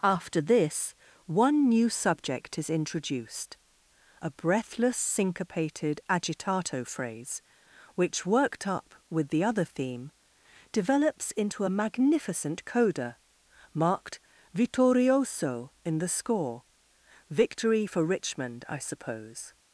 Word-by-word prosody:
After 185 -3 +2
this, 160 -2 +3 0.3
one 260 - +5
new 230 0 +6
subject 165 - -1
is 155 -2 -4
introduced 150 -6 -4 0.6
a 165 - -5
breathless, 225 +7 +1
syncopated, 170 -6 -1
agitato 175 -5 -1
phrase, 120 +1 -7 0.5
which, 180 +1 0
worked 235 +1 +2
up 185 -3 -4
with 160 -4 -1
the 155 +3 +2
other 215 -4 +2
theme, 130 -3 -7 0.6
develops 275 +7 +2
into 205 -2 -2
a 190 - +2
magnificent 210 - +1
coda, 160 - +1 0.6
marked 170 +5 0 0.4
"vittorioso" 250 - +3
in 160 -2 -1
the 180 +2 -2
score 130 - -1 0.6
victory 225 +3 +2
for 180 -4 0
Richmond, 130 -9 -3
I 150 - -5
suppose. 115 -4 -9
175 Hz, 105 wpm, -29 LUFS, 150-225 Hz, 0.6 s, new